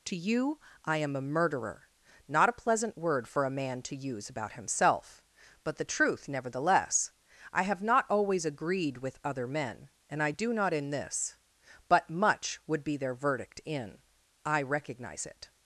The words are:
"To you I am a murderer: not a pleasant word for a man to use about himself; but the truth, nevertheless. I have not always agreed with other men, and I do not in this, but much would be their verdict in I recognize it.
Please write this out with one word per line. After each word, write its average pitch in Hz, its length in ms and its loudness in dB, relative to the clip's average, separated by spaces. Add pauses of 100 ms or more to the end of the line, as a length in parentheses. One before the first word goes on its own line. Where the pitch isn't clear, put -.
"To - 100 -6
you 233 440 0 (260)
I 156 120 0
am 143 180 0
a 135 60 -2
murderer: 139 680 -2 (380)
not 156 220 4
a 240 40 -2
pleasant 226 440 0
word 151 300 0
for 143 180 2
a 131 60 0
man 131 320 -4
to - 120 -8
use 131 340 -6
about 110 240 -8
himself; - 720 0 (380)
but 156 140 -4
the 151 80 -4
truth, 240 420 0
nevertheless. 131 840 0 (420)
I 180 100 2
have 190 180 0
not 233 280 2
always 196 360 2
agreed 156 520 -2
with 127 260 -8
other 131 240 -4
men, 135 420 -4 (200)
and 147 120 -4
I 151 100 2
do 220 240 -2
not 196 200 2
in 143 160 -2
this, - 480 -4 (500)
but 175 220 6
much 175 560 0
would 156 180 0
be 147 140 -2
their 131 160 -2
verdict 123 500 -2
in 123 380 -6 (440)
I 151 160 2
recognize 127 640 -4
it. - 240 -18 (160)